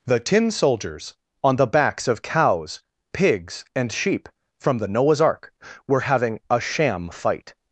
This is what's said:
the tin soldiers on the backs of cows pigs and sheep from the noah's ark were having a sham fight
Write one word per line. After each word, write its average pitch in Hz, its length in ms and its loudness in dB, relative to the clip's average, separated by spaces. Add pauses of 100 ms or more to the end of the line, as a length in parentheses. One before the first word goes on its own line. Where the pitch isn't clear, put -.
the 123 140 2
tin 220 320 2
soldiers 101 640 -2 (280)
on 131 140 4
the 135 100 4
backs 135 400 0
of 117 140 0
cows 101 600 0 (320)
pigs 104 500 0 (100)
and 123 180 -2
sheep - 360 -2 (320)
from 131 180 2
the 104 100 -4
noah's 131 320 2
ark - 320 0 (360)
were 131 120 2
having 120 400 0 (100)
a 120 100 2
sham 95 500 -2
fight - 440 -4 (180)